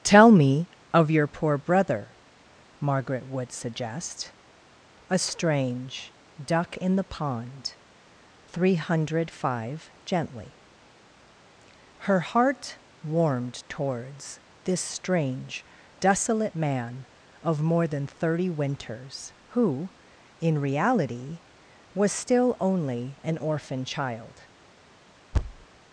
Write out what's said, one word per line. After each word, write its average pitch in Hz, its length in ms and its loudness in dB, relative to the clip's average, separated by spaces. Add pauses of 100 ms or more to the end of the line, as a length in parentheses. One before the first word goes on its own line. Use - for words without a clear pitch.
Tell 214 280 10
me 151 400 6 (240)
of 160 160 6
your 151 160 4
poor 147 320 -2
brother," 165 560 0 (640)
Margaret 135 480 -2
would 131 240 -6
suggest 120 840 -10 (800)
A 185 80 2
STRANGE 131 920 -2 (320)
DUCK 170 360 -2
IN 185 180 0
THE 190 80 0
POND. 131 720 -8 (760)
Three 185 240 2
hundred 160 560 -2
five 127 580 -6 (160)
gently. 139 540 -6 (1500)
Her 196 140 4
heart 240 580 0 (240)
warmed 151 680 0
towards 135 720 -8 (260)
this 185 160 -2
strange, 135 840 -4 (340)
desolate 214 560 0
man 131 520 -4 (340)
of 156 220 -2
more 165 240 2
than 143 220 -4
thirty 170 420 -2
winters, 139 840 -6 (180)
who, 185 400 0 (500)
in 160 180 2
reality, 143 840 -2 (520)
was 196 160 2
still 247 480 0
only 139 640 -2
an 160 160 -2
orphan 139 460 -4
child. 120 580 -8 (1500)